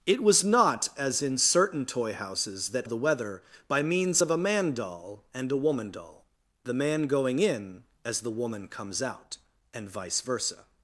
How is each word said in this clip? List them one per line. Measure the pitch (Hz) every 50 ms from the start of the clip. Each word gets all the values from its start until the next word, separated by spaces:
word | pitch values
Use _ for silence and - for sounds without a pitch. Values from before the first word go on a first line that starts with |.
| _
It | 175 196 269 240
was | 208 190 - 180
not | 202 220 247 220 160 123 110 - - -
as | - 139 135 123 -
in | 143 135 131
certain | 127 - - - 175 190 196 - 147 127
toy | - - 127 117 110 104
houses | - 104 95 95 - - 110 98 98 95 -
that | 107 127 -
the | 117 117
weather | 113 127 156 151 120 113 104 95 90 _ - - - _ _
by | 139 143
means | 147 156 175 185 185 185 170 -
of | 175 156
a | 165 165
man | 180 196 214 208 190 160
doll | 131 117 110 92 87 85 85 98 104 - _ _ -
and | 127 131 127
a | 143
woman | 135 139 156 147 120 107 101
doll | 87 95 85 78 - - _ _ _ _ _ _ _ _
the | _ 123
man | 123 127 143 147 151 156 151
going | 135 143 139 135 127 127 147
in | 202 208 143 110 101 95 92 90 - _ _ _ _
as | 117 113 -
the | 110 120
woman | 110 113 120 117 110 101 95
comes | 90 - - 107 98 92 -
out, | 131 123 101 - - _ - _ _ _ _ _ _ _ -
and | 120 104 98
vice | 101 104 92 87 - -
versa. | - 127 127 117 - - - - - _ _ _